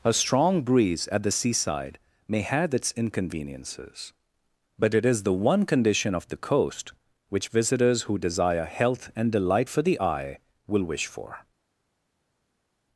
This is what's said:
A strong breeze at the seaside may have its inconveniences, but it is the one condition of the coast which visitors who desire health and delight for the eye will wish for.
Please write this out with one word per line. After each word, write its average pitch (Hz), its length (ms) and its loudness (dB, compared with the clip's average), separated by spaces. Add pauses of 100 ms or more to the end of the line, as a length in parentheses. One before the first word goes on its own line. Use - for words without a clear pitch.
A 117 100 4
strong 156 500 2
breeze 113 460 2
at 104 120 0
the 104 80 0
seaside - 680 -2 (280)
may 107 140 -2
have 147 320 -2
its - 200 -2
inconveniences, 73 1200 -6 (680)
but 110 160 2
it 110 100 4
is 120 160 2
the 98 120 2
one 131 300 4
condition 110 520 2
of 85 120 -6
the 78 100 -8
coast - 560 -2 (360)
which 98 200 -4
visitors 120 540 2
who 104 140 -2
desire 87 480 0
health 123 500 -2
and 113 160 0
delight 101 380 2
for - 160 -2
the 175 180 0
eye 71 380 -2 (300)
will 98 180 2
wish 80 220 -4
for. - 400 -14 (1500)